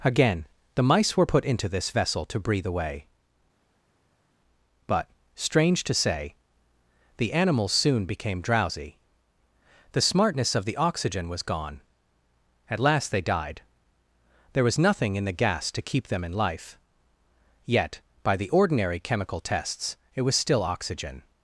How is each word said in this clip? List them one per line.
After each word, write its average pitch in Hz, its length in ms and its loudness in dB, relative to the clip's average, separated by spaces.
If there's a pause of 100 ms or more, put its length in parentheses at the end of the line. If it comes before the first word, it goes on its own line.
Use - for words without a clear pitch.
Again, 117 440 2 (260)
the 135 100 2
mice 165 320 4
were 180 120 4
put 143 200 2
into 123 240 -2
this 92 220 -4
vessel 90 360 -2
to - 120 -6
breathe 95 280 0
away. 80 400 -4 (1800)
But, 90 200 0 (280)
strange 165 480 2
to 127 100 -2
say, 73 400 -2 (840)
the 110 140 -2
animals 147 400 2
soon 120 340 2
became 92 360 -4
drowsy; 87 560 -2 (920)
the 135 100 0
smartness 175 540 2
of 101 100 0
the 110 100 -4
oxygen 113 520 -2
was 87 160 -8
gone. 76 380 -6 (880)
At - 100 -4
last 143 320 2
they 95 100 0
died; 80 400 -4 (920)
there 131 100 2
was 120 200 4
nothing 139 300 2
in 101 120 -2
the 95 120 -4
gas 101 320 0
to - 200 -8
keep - 180 -2
them 90 160 -2
in 85 80 -6
life; 95 440 -4 (880)
yet, 107 340 0 (240)
by 98 120 4
the 95 140 -4
ordinary 139 480 2
chemical 95 420 -4
tests, - 560 -6 (200)
it 131 60 -2
was 131 120 0
still 120 300 2
oxygen. 82 580 -6 (220)